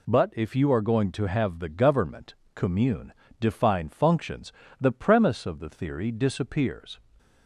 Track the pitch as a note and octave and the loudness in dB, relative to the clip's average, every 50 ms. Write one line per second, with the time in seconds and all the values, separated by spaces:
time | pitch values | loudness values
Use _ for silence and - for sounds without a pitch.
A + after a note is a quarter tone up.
0 | _ - G#2+ C3 E3+ G#3 - A2+ A2 G#2 - C3 C#3 C#3+ C3 A2+ G#2 A2+ A2+ A2+ | _ 2 2 2 2 2 0 -4 -4 -2 0 0 2 4 2 2 2 2 2 2
1 | G#2+ F#2+ - - G#2 F#2+ F#2 A#2 A2 G2 E2+ E2 F2 E2 D#2 F2+ A#2+ D3 C#3+ C3 | 2 0 -2 -2 -2 0 0 0 0 -2 -4 -6 -10 -10 0 2 2 4 4 2
2 | F#2+ C#2+ A#1+ A#2 - - - _ _ _ _ - - F#2+ F2 G2 A#2+ C3+ G#2 - | -2 -4 -6 -16 -20 -20 -20 _ _ _ _ -4 -4 -2 0 0 0 0 0 -4
3 | - - - _ _ _ - _ A2+ A2+ - - - A2 G2 F2+ E2 D2+ - - | -8 -16 -20 _ _ _ -8 _ -2 -2 0 2 2 2 2 2 -4 -6 -2 2
4 | D3 D#3+ E3+ D#3 - - B1+ B1 - - _ - - - - _ C3 C3 A#2 _ | 2 2 2 2 -2 -8 -12 -12 -12 -18 _ -20 -20 -20 -10 _ 0 0 0 _
5 | - - G#3+ A#3 A3 E3+ A#2 - - F#2 D#2+ C#2+ D#2+ D#2 - _ F#2+ D#2+ C#2 D#2 | 2 4 4 6 6 2 0 -2 -6 -8 -8 -8 -12 -14 -10 _ -8 -8 -6 -4
6 | G2+ A#2 A#2 G#2+ C3 C3+ - - C3 - - D#3 C#3 G2+ C2+ - - - - - | -6 -6 -4 -2 -2 -2 -2 -4 -8 -4 -2 -2 -2 -2 -4 -8 -16 -20 -20 -20
7 | _ _ _ _ _ _ _ _ _ | _ _ _ _ _ _ _ _ _